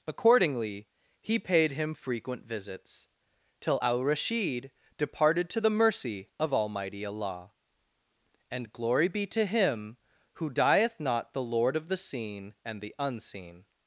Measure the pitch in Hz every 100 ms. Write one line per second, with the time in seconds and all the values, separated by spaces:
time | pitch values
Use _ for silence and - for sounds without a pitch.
0 | - - 226 247 170 127 110 101 104 _
1 | _ _ - 220 - 175 160 139 156 151
2 | - 120 127 123 113 110 98 92 - -
3 | - _ _ _ _ _ - 139 120 123
4 | 135 151 - 226 185 123 135 _ _ -
5 | 147 - 151 160 175 226 214 214 226 -
6 | 123 101 98 - 156 131 107 104 98 101
7 | 101 104 101 90 92 _ _ _ _ _
8 | _ _ _ _ _ 127 113 - 117 127
9 | 175 208 202 220 202 220 175 113 107 120
10 | _ _ _ - 156 135 131 170 233 -
11 | 143 120 - 135 123 117 123 151 160 185
12 | - 127 107 101 98 _ 117 107 104 -
13 | 139 117 - 98 87 85 98 _